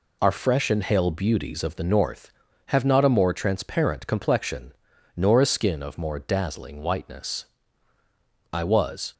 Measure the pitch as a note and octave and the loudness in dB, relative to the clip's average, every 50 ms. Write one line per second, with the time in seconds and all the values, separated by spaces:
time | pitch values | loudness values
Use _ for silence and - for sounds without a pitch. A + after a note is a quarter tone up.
0 | _ _ _ _ G2+ G2+ - - - C3 B2 C#3 - - A2 G#2+ G2 - G#2+ F#2+ | _ _ _ _ 2 2 2 2 0 0 2 2 2 0 0 0 0 2 2 2
1 | F2+ F2+ D#2+ D#2+ G2 G#2+ A#2 F#2 - - - D#2 - D#2 - - E2+ F2 G2+ G#2 | 2 0 0 0 0 2 2 0 0 -4 -6 -6 -6 -6 -4 -4 0 2 2 2
2 | F2 B1 - - - - _ _ _ _ _ _ _ - - C3+ B2 C3+ C3 C3+ | 2 0 -2 -12 -18 -20 _ _ _ _ _ _ _ -2 -2 0 2 4 4 4
3 | C#3 C#3 B2+ G#2+ F#2 F2+ F2 - - G2+ F#2+ - - - - E3+ D#3 G2+ D2 C2+ | 4 4 4 4 4 2 2 0 -2 -2 -2 -2 -6 -4 -2 0 0 0 -2 -4
4 | - - A#2 G#2 - - C3 A2+ - - - B1+ B1+ C#2 - _ _ _ _ _ | -4 -4 -4 -2 0 0 0 0 0 -6 -8 -8 -10 -14 -20 _ _ _ _ _
5 | _ _ _ F2 F2 G2+ A2+ B2 C#3 - - - - G2+ E2 C#2+ D2 C#2+ - - | _ _ _ 0 4 4 6 6 4 2 0 0 0 -2 0 -2 -6 -8 -8 -6
6 | E2 D#2 D2 D2 C#2+ - G2 F#2+ F#2+ D#2+ - - - C#2 D2 D2 D2 E2+ F#2 F#2+ | -6 -6 -6 -6 -4 -2 -2 -2 -2 -4 -6 -10 -12 -12 -12 -6 -4 -2 -2 -4
7 | - - C2+ C#2 - - - - - _ _ _ _ _ _ _ _ _ _ _ | -4 -10 -16 -12 -10 -10 -10 -10 -12 _ _ _ _ _ _ _ _ _ _ _
8 | _ _ _ _ _ _ _ _ _ _ - E2+ E2+ F2+ G#2+ G#2+ D#2+ B1 - - | _ _ _ _ _ _ _ _ _ _ -6 -4 0 2 2 2 2 0 -6 -10
9 | - - - | -12 -12 -12